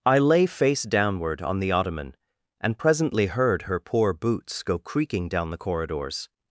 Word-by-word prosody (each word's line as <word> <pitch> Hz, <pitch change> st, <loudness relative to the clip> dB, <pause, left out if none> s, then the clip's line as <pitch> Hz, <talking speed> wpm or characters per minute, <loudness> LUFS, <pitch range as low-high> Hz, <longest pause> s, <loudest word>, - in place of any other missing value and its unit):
I 130 Hz, +2 st, +6 dB
lay 160 Hz, +6 st, +6 dB
face 140 Hz, -6 st, +2 dB
downward 100 Hz, -7 st, 0 dB
on 95 Hz, +1 st, -2 dB
the 95 Hz, 0 st, -1 dB
ottoman 85 Hz, -7 st, -2 dB, 0.4 s
and 110 Hz, +1 st, -2 dB
presently 155 Hz, -9 st, +3 dB
heard 125 Hz, +6 st, +1 dB
her 90 Hz, -2 st, -3 dB
poor 110 Hz, -2 st, +1 dB
boots 115 Hz, +6 st, -3 dB
go -, -, -2 dB
creaking 100 Hz, -, -3 dB
down 85 Hz, -2 st, -2 dB
the 85 Hz, -, -7 dB
corridors. 85 Hz, -3 st, -5 dB
100 Hz, 165 wpm, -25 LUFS, 90-130 Hz, 0.4 s, I